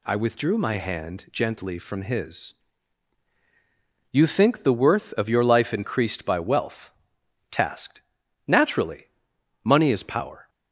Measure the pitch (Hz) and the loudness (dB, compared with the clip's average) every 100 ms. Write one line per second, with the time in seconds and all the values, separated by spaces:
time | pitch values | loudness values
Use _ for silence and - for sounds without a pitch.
0 | - 104 113 - 151 226 135 104 92 85 | -4 -2 -2 -4 -4 -2 -2 -4 -4 -6
1 | 80 90 - - 113 110 95 87 - 98 | -8 -12 -12 -4 -4 -2 -8 -8 -8 -8
2 | 95 120 78 80 - _ _ _ _ _ | -4 -6 -6 -12 -16 _ _ _ _ _
3 | _ _ _ _ _ _ _ _ _ _ | _ _ _ _ _ _ _ _ _ _
4 | _ 131 156 - 214 - 139 120 135 202 | _ 2 2 4 2 4 0 4 4 2
5 | - - 104 120 120 120 117 101 101 - | -2 -6 0 2 4 4 4 -4 -4 -2
6 | 113 - - 90 87 131 71 - - _ | -2 -2 -2 -2 0 -2 -2 -16 -20 _
7 | _ _ _ _ _ - 82 - - - | _ _ _ _ _ -2 -2 -4 -12 -14
8 | _ _ _ _ - 190 - - 85 78 | _ _ _ _ 2 2 2 -2 -4 -8
9 | _ _ _ _ _ _ 110 147 156 104 | _ _ _ _ _ _ 4 4 6 0
10 | - 117 - 80 - _ _ | -4 -8 -8 -16 -20 _ _